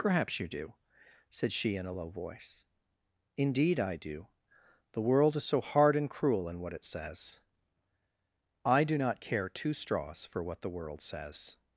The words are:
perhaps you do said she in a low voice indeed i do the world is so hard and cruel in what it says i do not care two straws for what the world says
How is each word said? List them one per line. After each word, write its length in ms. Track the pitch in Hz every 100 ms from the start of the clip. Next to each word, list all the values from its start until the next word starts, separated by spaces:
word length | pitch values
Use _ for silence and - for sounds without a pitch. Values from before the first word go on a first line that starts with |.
perhaps 380 | 208 180 - -
you 80 | 87
do 260 | 73 92 - _ _ - _ _
said 240 | - 113
she 220 | - 117
in 100 | 98
a 80 | 92
low 180 | 92 85
voice 560 | 87 85 - - - - _ _ _ _ _ _ -
indeed 440 | 139 131 160 160
i 160 | 95 82
do 320 | 78 76 - _ _ _ _ _ _
the 100 | -
world 320 | 110 131 151
is 100 | 147
so 160 | - 139
hard 360 | - 147 147 147
and 120 | 147
cruel 400 | - 147 107 85
in 120 | 87
what 120 | 87
it 120 | 82
says 560 | - 82 78 78 - - _ _ _ _ _ _ _ _ _ _ _ _
i 200 | 123 135
do 120 | 156 151
not 240 | 127 107
care 280 | - 110 95
two 240 | - 151
straws 520 | 151 - 95 71 78
for 160 | - -
what 200 | 85 82
the 100 | 95
world 320 | 87 78 73
says 540 | - 80 76 - - - _